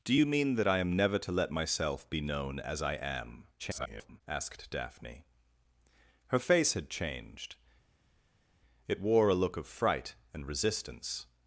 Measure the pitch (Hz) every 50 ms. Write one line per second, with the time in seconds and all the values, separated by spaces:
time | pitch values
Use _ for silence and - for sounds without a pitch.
0 | _ - 127 143 151 147 147 147 143 139 127 113 104 98 95 92 92 90 90 92
1 | 101 101 101 98 - - 90 92 85 - 73 80 80 - - - 82 76 69 -
2 | - _ 82 78 73 73 73 71 69 67 67 69 - 64 78 73 76 71 73 64
3 | 64 71 67 64 57 58 60 62 - - _ _ - - - - 64 - 55 55
4 | - - - - _ - 76 71 - - - - - - - 69 62 58 - -
5 | - 58 60 67 - _ _ _ _ _ _ _ _ _ _ _ _ _ _ _
6 | _ _ _ _ _ _ - 127 - - 180 175 151 - - 92 76 - - -
7 | 90 78 65 62 57 53 62 - - - - _ _ _ _ _ _ _ _ _
8 | _ _ _ _ _ _ _ _ _ _ _ _ _ _ _ _ _ - 87 90
9 | 95 107 113 113 107 101 92 90 92 87 - 87 76 - - - 117 107 82 64
10 | - - - _ _ _ - 78 69 69 76 71 - 110 107 - - - 60 60
11 | - - - - - _ _ _ _